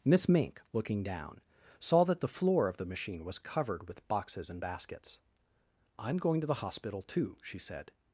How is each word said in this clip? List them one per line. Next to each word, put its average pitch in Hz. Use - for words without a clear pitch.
Miss 175
Mink, -
looking 107
down, 87
saw 170
that 175
the 139
floor 185
of 92
the 95
machine 90
was 87
covered 98
with -
boxes 101
and 90
baskets. -
"I'm 165
going 165
to 151
the 143
Hospital, 98
too," 110
she -
said. -